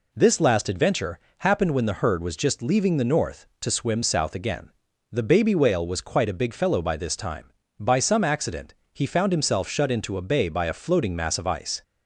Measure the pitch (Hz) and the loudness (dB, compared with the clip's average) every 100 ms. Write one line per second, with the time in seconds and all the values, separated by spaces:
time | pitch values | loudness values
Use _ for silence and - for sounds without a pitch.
0 | _ 110 190 - 151 110 - 95 175 185 | _ 4 4 6 4 4 0 0 2 2
1 | 87 85 _ _ 185 202 180 135 110 92 | -4 -8 _ _ 0 2 2 2 0 2
2 | 127 87 87 80 139 - 120 208 190 156 | 2 2 -2 -2 -2 -2 0 2 2 0
3 | 120 156 73 - - _ - - 117 110 | 2 0 0 -6 -20 _ -6 -2 -2 -2
4 | 110 92 78 95 104 87 - _ _ _ | 0 0 -2 -4 -6 -6 -10 _ _ _
5 | _ 110 110 180 226 190 135 90 85 90 | _ -6 4 4 4 4 4 2 -2 -6
6 | - 151 107 90 123 - 190 113 82 78 | -2 -2 0 -2 -4 -2 -2 0 -2 -4
7 | 87 - 98 73 - _ _ _ 107 131 | -6 -6 -8 -10 -14 _ _ _ 0 0
8 | 120 220 170 147 - 76 67 _ _ - | 2 0 0 -2 -4 -8 -12 _ _ -6
9 | 139 170 196 175 - 104 92 - 139 120 | -2 0 0 0 0 -2 -2 -2 0 -2
10 | - 95 92 147 90 82 85 80 - 180 | -4 -6 -2 0 0 0 -2 -4 -2 0
11 | 110 85 80 - 85 82 - - _ _ | 0 -4 -4 -2 -4 -4 -6 -12 _ _